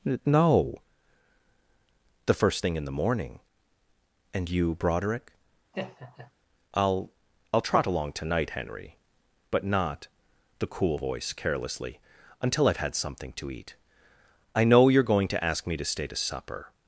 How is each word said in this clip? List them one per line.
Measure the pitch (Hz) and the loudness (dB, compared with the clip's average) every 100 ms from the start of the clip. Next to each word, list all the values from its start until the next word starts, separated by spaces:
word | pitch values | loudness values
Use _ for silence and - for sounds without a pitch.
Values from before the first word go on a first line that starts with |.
| 139 127 | -2 -2
"No. | - 151 165 113 69 - _ _ _ _ _ _ _ _ _ _ _ _ _ _ | 2 4 6 4 2 -8 _ _ _ _ _ _ _ _ _ _ _ _ _ _
The | - | -2
first | - 101 - | 2 2 2
thing | 92 80 | -4 -4
in | 71 | -4
the | 69 | -2
morning." | 92 117 65 - _ _ _ _ _ _ _ _ _ | -2 -2 -6 -14 _ _ _ _ _ _ _ _ _
"And | 98 85 | -6 -2
you, | 87 85 | 0 0
Broderick?" | 80 87 85 101 117 - _ _ _ _ - - - 127 - - _ _ _ _ | 0 0 0 -2 -6 -10 _ _ _ _ -12 -12 -14 -20 -20 -20 _ _ _ _
"I'll | 101 98 95 - _ _ _ _ | -2 0 -2 -6 _ _ _ _
I'll | 113 | -2
trot | - - 107 | 2 0 2
along | 85 73 | -2 -4
tonight, | - 80 85 76 | -6 -2 -2 -2
Henry. | - 60 53 50 _ _ _ _ _ _ | -6 -10 -14 -16 _ _ _ _ _ _
But | 104 | -4
not," | 98 101 82 71 - _ _ _ _ _ | 0 0 -2 -6 -16 _ _ _ _ _
the | 101 | -8
cool | - 92 73 | -2 -2 0
voice | 65 62 - | -4 -6 -8
carelessly, | - 85 69 62 - 64 - _ _ - - | -6 -4 -4 -6 -8 -10 -12 _ _ -20 -6
"until | 127 147 131 | -4 2 2
I've | 87 | 2
had | 71 - | -4 -6
something | 85 69 67 | -8 -8 -12
to | - 71 | -10 -10
eat. | 62 - - _ _ _ _ _ _ _ 113 | -10 -14 -20 _ _ _ _ _ _ _ 2
I | |
know | 113 120 131 | 8 10 10
you're | 135 | 6
going | 117 101 98 | 4 2 2
to | - | -2
ask | 82 80 - | -2 -4 -4
me | 78 | -4
to | - | -4
stay | - 71 | -6 -6
to | - | -6
supper!" | - 67 - - - _ | -6 -8 -10 -12 -12 _